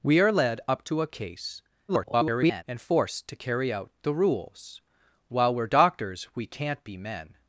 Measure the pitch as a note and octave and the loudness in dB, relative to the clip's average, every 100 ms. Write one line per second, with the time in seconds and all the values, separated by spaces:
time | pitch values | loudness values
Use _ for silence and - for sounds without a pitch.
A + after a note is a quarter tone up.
0 | C#3+ D#3 G3+ G3+ B2+ A#2 - C3 - D#3 | 4 4 4 4 0 -2 -4 -4 -2 -4
1 | D#3+ - F#2+ F2+ - - _ _ - D#3 | -4 -8 -12 -10 -14 -16 _ _ -2 -2
2 | F#2 A#2+ A#2 A#2 D#3 G2 - A#2+ - E3 | 2 0 2 2 2 0 -8 -12 0 2
3 | G#2 - - - B2+ A#2+ C3 G#2 F#2+ _ | 2 -4 -12 -10 -4 -2 -2 -4 -8 _
4 | D3 D3+ G3 A2+ - - - - _ _ | -4 0 2 0 -6 -16 -20 -20 _ _
5 | _ _ _ A#2+ A#2+ B2 A2+ C#3 F3 - | _ _ _ 2 2 2 2 6 6 2
6 | G2+ F#2 - - A2+ - D3 C#3+ - F#2 | -10 -10 -12 -10 -10 -8 -8 -8 -10 -12
7 | G#2 G2 D#2+ _ | -10 -10 -12 _